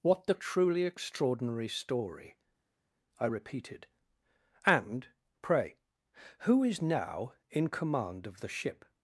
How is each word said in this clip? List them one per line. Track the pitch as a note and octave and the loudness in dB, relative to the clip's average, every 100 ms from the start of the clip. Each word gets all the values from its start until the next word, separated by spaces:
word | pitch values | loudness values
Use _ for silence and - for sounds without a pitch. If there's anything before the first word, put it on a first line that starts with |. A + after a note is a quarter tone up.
"What | E3+ F#3 | 4 4
the | - | 2
truly | F#3 - F#3 F3+ F3 | -2 0 2 4 4
extraordinary | F3+ - - - C3+ A#2+ A#2+ A#2 A2+ | 0 -4 -10 0 0 2 -2 -2 -4
story!" | - - B2 G2+ D#2+ - - _ _ _ _ _ _ _ _ | -6 -2 -2 -2 -8 -16 -20 _ _ _ _ _ _ _ _
I | |
repeated. | A#2 A2 - C3 - G#2 - _ _ _ _ _ _ _ | -2 -2 -6 -10 -10 -18 -20 _ _ _ _ _ _ _
"And, | - D#3 G2 A#2+ - _ _ _ | 4 4 2 -10 -10 _ _ _
pray, | - D#3+ D#2+ - _ _ _ - - - | 2 2 2 -8 _ _ _ -20 -20 -4
who | - C4 | 4 4
is | B3+ G3 | 4 0
now | D#3+ D#3 D#2+ E2+ A#2+ _ _ | 0 0 -2 -6 -8 _ _
in | D3+ D#3+ | -2 0
command | - D#3+ C#3+ F#2+ F#2 G2+ | -2 -2 0 -2 -6 -12
of | F2+ | -10
the | - | -10
ship?" | - C#3 - - _ | -6 -6 -8 -20 _